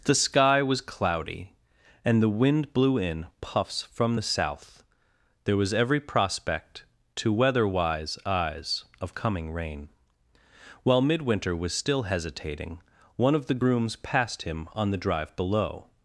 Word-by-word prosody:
The 145 - +5
sky 140 0 +6
was 135 -1 +1
cloudy; 90 -4 -4 0.5
and 115 -2 +4
the 110 -1 +3
wind 140 +4 +2
blew 130 +1 +4
in 85 -6 -3
puffs - - -2
from 115 0 -1
the 115 - -1
south; - - -3 0.6
there 100 -1 +2
was 100 -1 +1
every 135 +5 +3
prospect, 100 -9 -2 0.3
to 115 - +1
weather 125 -1 +4
wise 80 -5 -1
eyes, - - -2 0.2
of - - -8
coming 90 -9 -3
rain. 75 -3 -8 0.9
While 125 0 +5
Midwinter 125 - +1
was 85 0 -4
still 140 -2 0
hesitating, 85 -2 -6 0.4
one 130 +6 +4
of 145 -5 -2
the 135 -3 -1
grooms 120 -3 +1
passed 125 -6 -1
him 80 0 -7
on 105 -2 -1
the 95 -3 -4
drive 85 -5 -2
below. 100 +3 -2
110 Hz, 145 wpm, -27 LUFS, 85-130 Hz, 0.9 s, sky